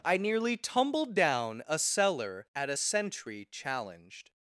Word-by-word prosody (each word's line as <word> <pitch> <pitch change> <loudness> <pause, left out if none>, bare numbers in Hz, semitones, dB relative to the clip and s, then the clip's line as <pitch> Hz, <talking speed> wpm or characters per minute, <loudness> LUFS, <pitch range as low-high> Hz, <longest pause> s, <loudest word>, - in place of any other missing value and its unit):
I 175 +2 +4
nearly 225 +4 0
tumbled 255 +2 0
down 120 - +2
a 155 +1 -1
cellar 175 - +1
at 140 0 -3
a 140 - -2
sentry 140 - -2
challenged. 100 -10 -8
155 Hz, 135 wpm, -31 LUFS, -, -, I